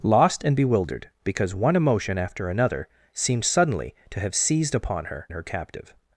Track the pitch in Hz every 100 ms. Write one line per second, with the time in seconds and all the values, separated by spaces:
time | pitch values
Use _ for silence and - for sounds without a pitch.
0 | 107 107 175 - 151 139 135 110 85 60
1 | - _ - - 95 92 120 180 151 110
2 | - 95 90 - 90 98 127 69 - _
3 | _ - - 123 - - 175 92 62 -
4 | _ - 98 - - 156 151 123 - 90
5 | 76 71 - 85 - - - - - _
6 | _